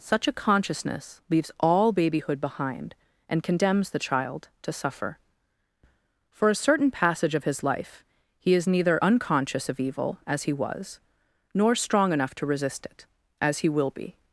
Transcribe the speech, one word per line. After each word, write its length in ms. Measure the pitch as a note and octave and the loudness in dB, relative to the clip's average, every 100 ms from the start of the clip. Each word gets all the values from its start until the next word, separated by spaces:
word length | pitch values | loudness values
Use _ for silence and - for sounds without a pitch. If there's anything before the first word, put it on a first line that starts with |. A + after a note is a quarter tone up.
Such 240 | - G#3+ - | 0 0 0
a 60 | |
consciousness 880 | - - G3 - D#3+ - - - - _ | -2 2 2 2 -4 -4 -6 -10 -20 _
leaves 220 | E3 D#3 - | 0 0 0
all 320 | E3 F3+ A3+ | 2 4 4
babyhood 500 | F#3 E3 D#3 - C#3+ | 2 0 -2 -4 -4
behind 540 | C#3+ - C3+ - E3+ - _ _ - | -4 -4 -6 -4 -12 -16 _ _ -4
and 140 | E3 | -4
condemns 480 | - F3 G3 G3 G3 | 0 2 2 2 0
the 100 | D3 | -4
child 480 | - C3 B2+ D3 - _ | -2 -2 -2 -8 -14 _
to 100 | - | -10
suffer. 460 | - C#3+ - G2 - _ _ _ _ _ _ _ _ _ _ _ | -4 -6 -4 -8 -8 _ _ _ _ _ _ _ _ _ _ _
For 180 | _ G#3+ | _ 2
a 60 | |
certain 340 | G3+ - D4+ C#4 | 2 2 4 2
passage 460 | - F3 E3 D#3+ | 2 0 2 0
of 80 | D3+ | 0
his 180 | D3+ C#3 | -2 -2
life 420 | C#3 - - - _ _ _ _ | -2 -2 -6 -14 _ _ _ _
he 160 | - | 2
is 100 | F3+ | 2
neither 340 | F3 F#3 F3 E3 | 4 2 4 4
unconscious 680 | F#3 B3 - D3 C#3 C3 - | 4 2 2 0 0 -4 -4
of 120 | C3 | -4
evil, 380 | C3 C3+ C3 - | -4 -2 -6 -6
as 180 | - C#3+ | -6 -4
he 100 | - | -2
was, 480 | C#3+ B2 - G3 - _ _ _ _ _ | -2 -4 -6 -12 -18 _ _ _ _ _
nor 220 | F#3+ G#3+ | 0 2
strong 380 | A#3+ - G#3+ F#3+ | 2 2 2 4
enough 200 | D#3 C3+ | 2 -2
to 120 | - C#3+ | -4 -4
resist 380 | C#3+ C#3 - | -2 -4 -6
it, 220 | - - - _ _ _ | -14 -18 -20 _ _ _
as 180 | D3 D3 | -2 0
he 100 | E3+ | 0
will 220 | D3+ C#3 | 0 -2
be. 280 | - - _ _ | -4 -14 _ _